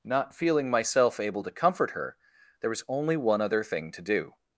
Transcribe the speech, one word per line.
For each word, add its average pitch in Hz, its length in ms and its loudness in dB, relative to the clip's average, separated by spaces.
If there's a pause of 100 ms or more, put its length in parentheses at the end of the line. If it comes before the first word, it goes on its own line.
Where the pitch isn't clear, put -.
Not 131 320 -2
feeling 151 340 0
myself 120 500 4
able 104 240 -4
to 92 80 -8
comfort - 400 0
her, 69 260 -8 (440)
there 113 100 -2
was 110 180 -6
only 151 280 -2
one 110 240 2
other 107 220 0
thing 80 300 -6
to 98 80 -16
do. 90 340 -2 (220)